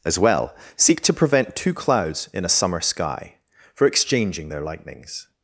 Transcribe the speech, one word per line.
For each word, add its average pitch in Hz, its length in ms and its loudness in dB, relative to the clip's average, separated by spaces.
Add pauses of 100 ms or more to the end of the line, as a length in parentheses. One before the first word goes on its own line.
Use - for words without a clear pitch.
As 82 140 0
well 90 360 2 (200)
seek - 260 2
to - 120 2
prevent 139 420 2
two - 180 -2
clouds 92 600 -2
in 95 120 -4
a 87 40 -2
summer 90 320 0
sky - 560 -6 (360)
for 143 140 4
exchanging 98 640 0
their 76 120 -6
lightnings! - 680 -12 (140)